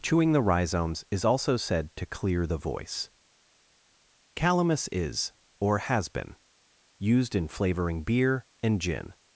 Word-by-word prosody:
Chewing 160 0 +4
the 150 -2 +6
rhizomes 85 -4 +1
is 100 -3 -1
also 130 0 +3
said 80 -7 -2
to - - -7
clear 90 -4 -1
the 85 - -2
voice. - - -5 1.2
Calamus 175 -3 +3
is, 85 -5 -1 0.3
or 105 +1 +3
has 105 - 0
been, - - -8 0.6
used 115 +3 +2
in 85 -5 0
flavoring 85 -1 -1
beer 130 +7 +2 0.2
and 110 -4 +2
gin. 85 -2 -4
100 Hz, 135 wpm, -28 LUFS, 85-130 Hz, 1.2 s, the